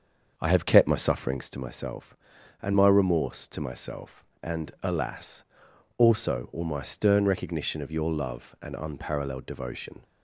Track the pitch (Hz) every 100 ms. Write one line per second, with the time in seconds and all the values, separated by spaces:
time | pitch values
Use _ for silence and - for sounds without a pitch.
0 | _ _ _ _ 78 90 - 101 - 76
1 | - - - 67 - 69 62 - 65 53
2 | - _ _ - - _ 98 98 98 101
3 | 95 82 67 - - - 67 60 - 52
4 | 52 - _ _ - 82 78 - 95 85
5 | 58 - - - _ _ - _ _ -
6 | 117 110 - 62 - 78 85 73 - -
7 | 104 101 101 92 80 82 - 80 69 78
8 | 80 78 67 60 - - 73 65 78 71
9 | - 73 69 65 65 67 62 - - -
10 | _ _